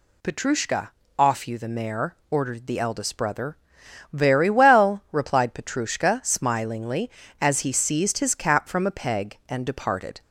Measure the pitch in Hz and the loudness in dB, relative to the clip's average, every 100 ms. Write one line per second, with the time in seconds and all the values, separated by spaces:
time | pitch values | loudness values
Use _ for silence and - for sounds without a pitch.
0 | _ _ - - 269 294 - 110 95 _ | _ _ -10 -4 -2 -2 -2 -4 -6 _
1 | _ - 139 131 - 117 113 117 110 110 | _ 2 2 2 -6 -8 -6 -6 -6 -4
2 | 156 _ _ 151 127 117 127 120 117 107 | -6 _ _ -2 -2 -8 -6 -4 -4 -4
3 | 104 - 110 101 135 - _ _ - - | -8 -4 -4 -4 -8 -10 _ _ -20 -20
4 | - 147 143 135 180 214 269 240 196 202 | -14 0 4 4 4 6 8 8 6 0
5 | _ 151 135 135 123 - - 127 113 - | _ -4 0 0 0 -4 -8 -6 -4 0
6 | 170 240 - - 127 117 113 113 113 139 | 0 0 -2 -2 0 -2 -4 -6 -4 -4
7 | 240 - - _ 143 143 139 - - 151 | -6 -12 -20 _ 0 0 -2 -2 0 0
8 | 196 - 269 - 175 147 - 180 196 - | 0 -2 -2 -2 2 0 0 -4 -4 -4
9 | 139 107 104 - _ 127 127 127 - 95 | -4 -4 -4 -12 _ -6 -6 -6 -4 -4
10 | 98 - _ | -6 -16 _